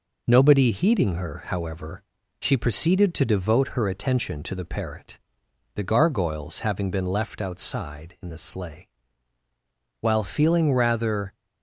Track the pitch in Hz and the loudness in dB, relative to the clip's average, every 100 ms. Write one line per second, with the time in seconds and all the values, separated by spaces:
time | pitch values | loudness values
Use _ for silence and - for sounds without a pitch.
0 | _ _ - 123 139 143 127 98 196 220 | _ _ 4 6 8 6 4 2 2 4
1 | 107 87 85 76 - 90 82 80 80 85 | 2 0 -4 -8 -6 -4 -4 -8 -10 -12
2 | _ _ _ _ - 131 120 - 165 185 | _ _ _ _ -2 0 0 0 0 2
3 | 202 - 113 104 90 117 135 - 104 95 | 2 2 0 2 2 2 2 -2 -2 -2
4 | - 127 - 76 - 92 87 - 82 - | -2 0 -2 -6 -6 -6 -4 -4 -6 -10
5 | - - _ _ _ _ _ - 95 110 | -16 -20 _ _ _ _ _ -8 0 2
6 | 165 113 85 78 76 - 107 98 98 95 | 2 2 -2 -2 -6 -4 -2 -2 -2 -2
7 | 90 98 110 - 95 90 - 123 78 73 | 0 -2 -4 -6 -8 -6 -6 -6 -8 -10
8 | 82 - 90 78 - 92 87 82 - _ | -14 -12 -10 -6 -6 -6 -8 -12 -20 _
9 | _ _ _ _ _ _ _ _ _ _ | _ _ _ _ _ _ _ _ _ _
10 | 110 110 104 - 156 170 160 127 120 117 | 0 0 -2 0 2 4 2 2 2 2
11 | 113 104 101 _ _ _ | 0 -2 -4 _ _ _